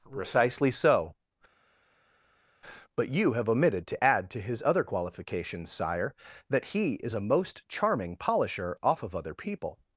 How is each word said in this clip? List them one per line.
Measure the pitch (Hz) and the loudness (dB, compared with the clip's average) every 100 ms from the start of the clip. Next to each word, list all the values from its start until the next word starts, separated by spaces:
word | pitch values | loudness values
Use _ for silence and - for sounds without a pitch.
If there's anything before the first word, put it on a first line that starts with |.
| - | -10
"Precisely | 101 92 127 123 - 143 | -6 2 4 4 4 2
so; | - 160 117 80 - _ _ _ _ _ _ _ _ _ _ _ _ _ _ - - - | 4 4 4 2 -12 _ _ _ _ _ _ _ _ _ _ _ _ _ _ -20 -20 -8
but | - 120 | -4 0
you | 147 196 | 2 2
have | 117 110 | 2 2
omitted | 117 165 95 82 | 4 4 2 -4
to | - | 2
add | 131 110 95 | 4 4 -2
to | 117 | -8
his | 101 117 | -6 0
other | 143 175 | 2 2
qualifications, | - 95 87 - 90 90 82 90 82 | 0 -2 -4 -8 -6 -6 -6 -8 -8
sire, | - 82 85 117 - - - _ | -4 -2 -2 -4 -6 -20 -20 _
that | 131 - | -2 -2
he | 208 190 | -2 -2
is | 104 113 | -2 -4
a | 107 | -4
most | 101 147 190 - _ | 0 0 0 -10 _
charming | - 208 156 87 87 | -2 0 0 -4 -4
polisher | - 226 107 - 90 - | 0 0 0 -2 -6 0
off | 127 165 | 0 0
of | 104 87 | -4 -6
other | 78 | -8
people." | 78 202 202 82 - _ | -10 -10 -8 -8 -10 _